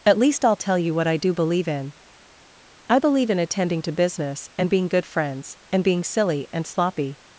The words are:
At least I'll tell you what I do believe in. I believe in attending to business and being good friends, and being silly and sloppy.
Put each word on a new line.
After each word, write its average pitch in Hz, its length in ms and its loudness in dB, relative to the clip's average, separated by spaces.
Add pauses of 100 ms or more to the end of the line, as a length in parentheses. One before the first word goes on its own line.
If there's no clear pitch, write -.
At 202 140 6
least 277 260 2
I'll 226 120 4
tell 185 240 0
you 165 160 0
what 160 120 0
I 160 100 2
do 185 140 0
believe 170 360 0
in. 143 260 -6 (960)
I 233 80 4
believe 269 340 2
in 185 80 2
attending 170 440 -2
to 160 100 -6
business 156 680 -4
and 185 120 0
being 185 180 2
good 180 180 0
friends, 139 520 -6 (160)
and 190 100 2
being 180 200 2
silly 170 500 -2
and 165 120 -4
sloppy. 160 540 -4 (180)